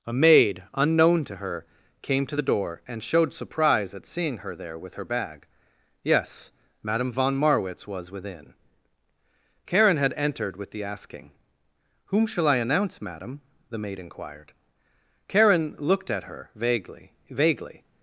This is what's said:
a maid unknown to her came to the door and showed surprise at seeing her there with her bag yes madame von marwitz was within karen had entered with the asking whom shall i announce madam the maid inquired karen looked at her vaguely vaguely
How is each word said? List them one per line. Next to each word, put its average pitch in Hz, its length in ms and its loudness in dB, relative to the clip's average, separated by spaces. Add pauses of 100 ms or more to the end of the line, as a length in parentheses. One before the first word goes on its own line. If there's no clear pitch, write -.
a 117 60 -4
maid 127 500 6 (100)
unknown 160 520 4
to 104 100 -10
her 90 300 -6 (360)
came 135 240 0
to 143 120 -6
the 143 80 -2
door 101 440 -2
and 113 160 -8
showed 165 300 2
surprise 120 600 0
at 98 120 -14
seeing 151 340 -4
her 101 160 -8
there 82 240 -10
with 90 160 -10
her 98 100 -8
bag 90 400 -6 (580)
yes - 500 0 (300)
madame 117 280 -2
von 131 240 0
marwitz 131 520 0
was 92 240 -6
within 92 420 -6 (1120)
karen 190 300 4
had 139 180 2
entered 123 400 -2
with 95 160 -8
the 104 140 -6
asking 76 480 -10 (720)
whom 220 220 2
shall 170 200 0
i 139 100 4
announce 143 440 0
madam 98 400 -10 (300)
the 110 80 -6
maid 101 200 -6
inquired 80 540 -12 (760)
karen 185 520 4
looked 180 300 0
at 101 140 -2
her 71 320 -14
vaguely 104 560 -2 (180)
vaguely 127 540 0 (200)